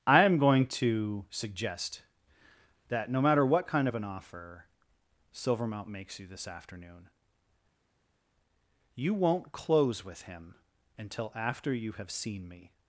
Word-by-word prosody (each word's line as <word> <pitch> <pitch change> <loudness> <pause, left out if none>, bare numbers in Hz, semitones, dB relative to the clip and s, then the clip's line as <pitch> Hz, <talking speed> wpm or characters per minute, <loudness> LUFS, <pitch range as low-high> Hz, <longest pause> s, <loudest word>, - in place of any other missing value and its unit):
"I 145 +7 +10
am 190 -4 +6
going 135 -2 +6
to 110 -5 -1
suggest 100 -4 -6 0.9
that - - -3
no 130 +1 0
matter 145 -1 +6
what 165 +6 +3
kind 145 -4 +1
of 125 -2 -1
an 110 - -4
offer 85 -3 -13 0.7
Silvermount 115 -5 -3
makes 95 -2 -12
you 95 - -14
this 95 0 -11
afternoon, 85 0 -16 1.8
you 165 - -1
won't 175 -5 +1
close 135 - +2
with 85 -3 -14
him 85 -2 -17 0.4
until 110 +1 -8
after 120 +5 -3
you 110 -3 -5
have 100 -4 -12
seen 100 -4 -7
me. 90 +1 -21
110 Hz, 135 wpm, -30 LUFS, 95-135 Hz, 1.8 s, I